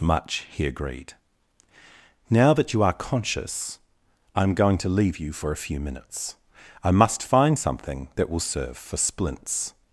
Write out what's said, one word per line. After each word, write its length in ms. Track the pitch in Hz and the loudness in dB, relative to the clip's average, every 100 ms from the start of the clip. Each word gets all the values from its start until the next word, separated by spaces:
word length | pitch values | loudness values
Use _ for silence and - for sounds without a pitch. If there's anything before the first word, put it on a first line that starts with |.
"Much," 460 | 80 80 - - - | 4 2 0 -10 -8
he 160 | - | -4
agreed. 480 | 73 64 71 64 67 - _ _ _ _ _ _ - - _ _ _ | -4 -4 -8 -8 -16 -20 _ _ _ _ _ _ -20 -20 _ _ _
"Now 280 | 113 135 | 4 6
that 180 | 151 - | 4 2
you 80 | 110 | 2
are 260 | 101 - - | 2 0 -4
conscious 720 | 127 101 - - - - - _ _ _ _ _ | -4 -4 -6 -8 -10 -10 -14 _ _ _ _ _
I 80 | - | 0
am 140 | 98 | 2
going 240 | 92 101 95 | 4 4 4
to 100 | 95 | 0
leave 300 | 95 98 80 | 2 0 -2
you 120 | 76 | -10
for 200 | 73 76 | -6 -6
a 120 | 76 | -6
few 160 | - 73 | -6 -6
minutes. 580 | 71 64 - - - - _ _ - - | -6 -10 -14 -12 -12 -14 _ _ -20 -4
I 60 | 87 | 2
must 320 | 95 110 - | 6 6 2
find 380 | - 131 147 147 | 2 4 4 2
something 500 | - 64 - 67 65 | -2 -4 -8 -10 -8
that 140 | - - | -4 -2
will 100 | 82 | -2
serve 380 | - 73 64 62 | -4 -6 -6 -10
for 180 | - | -10
splints." 760 | - - - 87 65 - - - _ _ | -6 -6 -2 -4 -4 -8 -8 -8 _ _